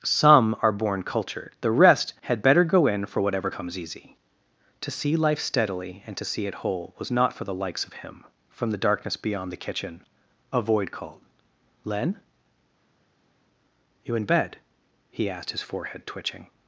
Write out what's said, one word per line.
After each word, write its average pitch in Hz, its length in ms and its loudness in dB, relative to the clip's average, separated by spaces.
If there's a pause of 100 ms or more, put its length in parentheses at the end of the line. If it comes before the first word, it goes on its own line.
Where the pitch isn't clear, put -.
Some 127 600 6
are 110 80 4
born 101 320 -2
cultured; - 580 -6
the 117 80 0
rest 147 520 6
had 113 200 -2
better 147 220 6
go 165 240 4
in 101 180 0
for 101 160 -2
whatever 98 300 0
comes 90 280 -8
easy. - 400 -12 (640)
To 143 100 -6
see 147 240 0
life 156 240 2
steadily 95 680 -2
and 104 120 -10
to 104 60 -6
see 101 220 -4
it - 160 -8
whole 92 360 -2
was - 120 -8
not 123 240 2
for - 100 -10
the 98 100 -4
likes 92 300 -4
of - 100 -12
him. - 300 -16 (240)
From - 220 -4
the 104 80 -2
darkness 104 380 0
beyond 95 360 -4
the 80 40 -8
kitchen - 480 -8 (480)
a 127 100 2
void 104 300 2
called, - 300 -12 (600)
"Len?" 110 360 -2 (1800)
"You 117 120 -4
in 107 100 -2
bed?" 143 320 0 (540)
he 101 180 -2
asked, 90 220 -10
his 92 100 -8
forehead - 460 -8
twitching. 95 400 -10 (200)